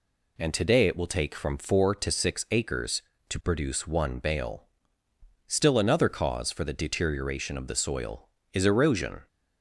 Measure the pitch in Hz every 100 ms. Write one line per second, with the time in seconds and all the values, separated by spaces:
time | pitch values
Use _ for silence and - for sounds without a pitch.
0 | _ _ _ - 82 - 80 123 95 82
1 | 87 90 73 - 76 71 - 98 95 101
2 | - - 90 - - 110 113 62 58 -
3 | _ _ _ - - 80 69 - - 80
4 | 73 64 78 78 58 52 _ _ _ _
5 | _ _ - _ _ - 156 123 104 165
6 | 120 - 73 60 62 - 76 69 78 -
7 | 82 69 67 69 - 69 64 57 - 67
8 | 57 - _ _ _ 98 98 104 156 120
9 | 58 - _ _ _ _